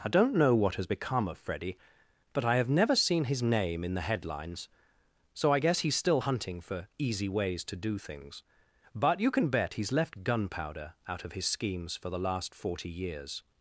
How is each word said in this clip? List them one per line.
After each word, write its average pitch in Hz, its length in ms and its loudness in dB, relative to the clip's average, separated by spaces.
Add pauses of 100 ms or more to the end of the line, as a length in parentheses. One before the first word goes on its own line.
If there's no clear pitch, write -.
I 110 60 -2
don't 226 240 6
know 147 220 6
what 101 200 4
has 92 120 -4
become 107 420 0
of 80 100 -6
Freddy, 85 400 -6 (560)
but 127 120 0
I 117 100 4
have 123 140 2
never 208 260 4
seen 170 300 2
his 123 180 0
name 95 400 2
in 90 120 -2
the 85 120 -2
headlines, 82 640 -6 (640)
so 151 180 2
I 143 80 4
guess 165 220 2
he's 151 160 0
still 151 240 2
hunting 104 420 -2
for - 260 -6 (120)
easy 104 300 -2
ways 95 360 0
to 95 120 -8
do 104 200 -2
things, 71 460 -12 (520)
but 156 260 2
you 254 100 4
can - 180 2
bet 117 260 0
he's 107 180 -2
left 139 300 -2
gunpowder 80 720 -4 (140)
out 87 160 -6
of 87 80 -10
his 92 140 -4
schemes 90 500 -4
for 92 140 -8
the 90 80 -4
last 92 340 -2
forty 87 380 -6
years. 82 520 -8 (180)